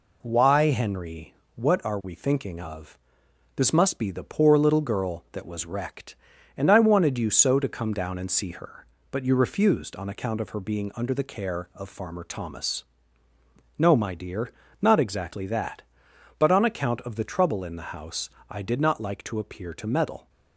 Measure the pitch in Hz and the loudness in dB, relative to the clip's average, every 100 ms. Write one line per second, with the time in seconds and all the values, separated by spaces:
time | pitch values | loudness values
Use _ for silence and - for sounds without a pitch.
0 | _ _ 120 117 131 147 156 120 110 95 | _ _ 0 4 6 6 4 2 0 -2
1 | 85 82 78 _ _ - 123 180 107 104 | -6 -10 -12 _ _ -2 0 0 0 -4
2 | 95 85 139 143 101 85 82 78 80 - | -6 -6 -2 -2 -2 -8 -10 -12 -14 -20
3 | _ _ _ _ _ - 131 165 190 - | _ _ _ _ _ 0 2 4 2 0
4 | 101 92 95 - 151 151 151 151 143 101 | -4 -4 -8 4 6 6 6 2 2 0
5 | 95 82 _ 95 - 85 85 98 82 - | -2 -4 _ -12 -8 -8 -6 -6 -8 -12
6 | - - _ _ _ - 147 214 220 202 | -20 -20 _ _ _ -2 4 6 6 4
7 | 165 123 113 - 131 135 135 - 110 101 | 4 2 2 4 4 4 0 -4 -4 -2
8 | 90 92 95 - 92 - - - _ _ | -4 -4 -4 -4 -4 -10 -14 -18 _ _
9 | _ 139 127 127 123 - 208 107 - - | _ -4 2 4 4 4 2 2 -2 -8
10 | 98 - 120 110 107 107 95 107 101 117 | -8 -4 -4 -4 -4 -6 -4 -4 -4 -4
11 | 120 127 - - 95 87 87 - 98 - | -4 -4 -4 -6 -4 -4 -6 -12 -12 -10
12 | 90 87 85 - 85 65 - - _ _ | -8 -8 -10 -8 -8 -6 -6 -8 _ _
13 | _ _ _ _ _ _ _ - 170 135 | _ _ _ _ _ _ _ 2 4 4
14 | 101 87 90 95 120 _ _ _ 214 208 | 2 -6 -6 -4 -6 _ _ _ 4 4
15 | 117 104 85 101 95 110 - - _ _ | 2 -2 -6 -6 -4 -2 -4 -10 _ _
16 | _ _ - _ 156 190 226 - 131 120 | _ _ -20 _ 4 4 2 0 -2 -2
17 | 123 107 107 - 180 104 87 82 80 78 | -4 -6 -4 0 0 0 -4 -8 -10 -10
18 | 80 - - _ - 101 98 127 156 156 | -8 -8 -10 _ -12 -8 -2 0 0 0
19 | 104 98 - 110 104 - 87 80 110 139 | -4 -6 -6 -6 -6 -10 -10 -8 -2 0
20 | 156 62 _ _ _ | -2 -6 _ _ _